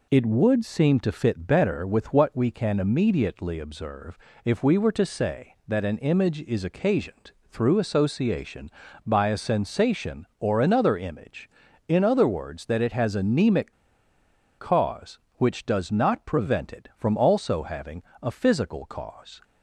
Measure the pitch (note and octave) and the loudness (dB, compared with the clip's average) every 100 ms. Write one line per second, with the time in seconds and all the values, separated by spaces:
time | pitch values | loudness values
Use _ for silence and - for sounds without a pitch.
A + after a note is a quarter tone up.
0 | _ C#3 A#2 A2 A3 C4 A3 - D3+ C3+ | _ 2 4 4 4 4 0 2 4 4
1 | A2 - A#2+ E2+ E2+ D3+ B2 D2 F#2+ G#2+ | 0 0 -2 -2 0 2 2 -2 -2 -2
2 | - C#3 D3+ B2+ A#2+ - A#2 G2+ F#2+ C3 | 2 2 2 2 -2 0 -2 0 2 2
3 | A3 F3+ F#2+ - F2 E2 D#2 D#2 D#2 C#2 | 2 2 0 -2 -6 -6 -8 -10 -12 -12
4 | D2 - - - - A#2 C3+ F#3 A3 G#3+ | -16 -18 -20 -6 -2 2 2 4 2 0
5 | F#3+ - A2 C#2+ - _ - G#2+ G2+ G#2+ | -2 -2 -4 -4 -14 _ -4 -2 -2 -2
6 | C#3 F3+ F#3+ D3+ A2+ A2+ F#2 - G3 F#3+ | 0 0 0 -2 -6 -4 -4 -4 -2 -2
7 | - _ - _ _ - A#2 G#3 F#3 D3+ | -4 _ -20 _ _ -2 2 2 0 0
8 | D3 - B2 D#2 C#2 D2 D2 - - - | 0 0 -4 -4 -8 -14 -16 -18 -20 -14
9 | - G#2+ G#2 G#2 - G#2+ G2+ - A#3+ G#3+ | -2 0 2 -2 -2 -2 -2 0 0 0
10 | F2+ C#2 - _ G#2+ G#2+ D3+ B3 G3 F#2+ | -6 -12 -18 _ 0 2 2 2 2 0
11 | F#2 D2+ - - - _ _ _ - E3+ | -4 -10 -18 -20 -20 _ _ _ -2 2
12 | G3+ B3+ C#3 F2 C#2 D#2 - A2+ A#2 B2 | 2 4 2 0 -8 -14 -4 -2 0 0
13 | A2+ G2 F#2+ B2+ A3+ F3 - _ _ _ | -2 0 0 4 4 2 -2 _ _ _
14 | _ _ _ _ _ _ - F3 D#2+ - | _ _ _ _ _ _ 0 0 0 -6
15 | - - _ _ B2 - - G#2 F2+ G#2 | -18 -20 _ _ 0 0 -2 -2 0 0
16 | D#3 A#3+ - D3+ E3+ G2+ - - - _ | 0 0 -2 -4 0 -4 -4 -16 -20 _
17 | A2 G#2+ C3 G3+ - F2+ D#2 D#2 D2 E2+ | -2 2 2 2 0 -4 -4 -10 -10 -14
18 | _ - B2 - B3+ F3+ F#2 C#2+ C2 - | _ -10 -10 0 0 2 -2 -8 -10 -12
19 | A1 - - - _ _ | -12 -16 -20 -20 _ _